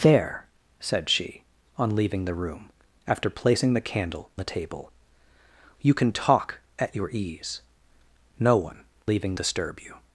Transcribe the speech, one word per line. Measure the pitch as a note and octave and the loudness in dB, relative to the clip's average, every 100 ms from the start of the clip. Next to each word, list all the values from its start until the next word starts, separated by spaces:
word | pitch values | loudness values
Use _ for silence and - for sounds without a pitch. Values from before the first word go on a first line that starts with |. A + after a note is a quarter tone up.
There," | D#3 C#3 D#2+ - - _ _ _ | 8 6 2 -10 -16 _ _ _
said | - F#2+ D#2+ | -4 -4 0
she, | - F2 - _ _ _ - | -2 -2 -14 _ _ _ -4
on | A#2 | 0
leaving | G#2+ G#2 G2 | 0 0 -2
the | F#2 | -4
room, | E2+ F2 D2+ - _ _ _ | -4 -6 -8 -18 _ _ _
after | - A2+ G2+ | -4 -2 -2
placing | - B2 B2 C3 | 0 2 2 2
the | A#2+ | 0
candle | - - F2 E2+ - - | -2 -4 -4 -8 -12 -10
the | |
table, | F#2+ - D#2+ E2 - _ _ _ _ _ _ _ - _ | -8 -6 -8 -12 -14 _ _ _ _ _ _ _ -20 _
"you | C#3 | 2
can | C#3 D#3 | 4 2
talk | - - B2 - - _ - | 2 4 4 2 -14 _ -6
at | B2+ | -4
your | G#2+ F2 | -4 -4
ease; | A2+ F#2 D#2 - - _ _ _ _ _ _ _ - | -4 -6 -8 -12 -12 _ _ _ _ _ _ _ 2
no | A#2 A2+ | 4 4
one | E2 - - _ - | 2 -14 -20 _ -2
leaving | G#2 G2 | 0 0
disturb | F2+ E2+ - D#2+ - | -4 -2 -2 -4 -8
you." | - - _ | -16 -20 _